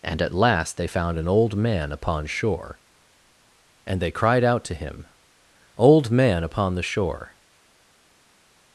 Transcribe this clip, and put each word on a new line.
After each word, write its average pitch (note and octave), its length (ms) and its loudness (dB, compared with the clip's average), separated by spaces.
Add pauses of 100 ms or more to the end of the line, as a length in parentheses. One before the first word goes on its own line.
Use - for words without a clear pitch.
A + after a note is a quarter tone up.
And E2 180 -4
at E2+ 120 -2
last F#2 440 2
they E2+ 100 -4
found E2+ 320 -2
an D#2+ 100 -4
old G#2 280 2
man G2+ 360 -2
upon D2+ 340 -4
shore, - 540 -6 (1040)
and F#2+ 140 -2
they E2+ 120 -2
cried A#2+ 320 2
out A#2+ 220 0
to - 80 -8
him: - 320 -12 (720)
"Old C3+ 340 6
man A#2 340 2
upon F#2 320 -2
the F2 60 -4
shore! - 540 -6 (1400)